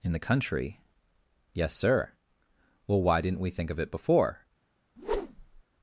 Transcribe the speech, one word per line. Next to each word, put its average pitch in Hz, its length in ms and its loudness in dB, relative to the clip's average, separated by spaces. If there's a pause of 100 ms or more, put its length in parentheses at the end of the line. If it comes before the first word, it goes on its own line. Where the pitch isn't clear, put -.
"In 87 100 0
the 82 140 -4
country?" 76 540 -2 (720)
"Yes 82 220 -2
sir!" 101 380 0 (760)
"Well 101 160 2
why 85 180 4
didn't 92 200 -2
we 92 100 -2
think 82 180 -6
of 80 100 -4
it 78 120 -4
before?" 120 560 0 (1400)